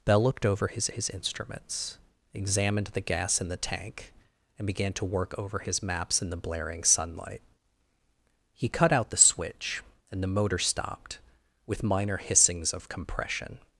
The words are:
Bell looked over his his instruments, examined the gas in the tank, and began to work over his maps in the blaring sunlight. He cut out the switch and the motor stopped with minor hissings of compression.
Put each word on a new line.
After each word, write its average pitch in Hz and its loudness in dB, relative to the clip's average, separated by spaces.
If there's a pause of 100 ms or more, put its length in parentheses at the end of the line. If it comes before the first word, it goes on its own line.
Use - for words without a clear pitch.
Bell 104 6
looked 127 2
over 101 2
his - -4
his - -4
instruments, - -8 (360)
examined 101 2
the - -4
gas 87 0
in 90 -4
the 87 -4
tank, - -8 (460)
and 104 -2
began 98 -2
to - -4
work 92 -2
over 98 -6
his - -4
maps 87 0
in 95 -4
the 87 -4
blaring 82 -6
sunlight. - 0 (1120)
He 120 -2
cut 165 4
out 123 2
the 101 -4
switch - 4 (300)
and 92 -2
the 95 0
motor 95 2
stopped - -4 (460)
with - -2
minor 101 2
hissings - 2
of - -10
compression. - -4 (220)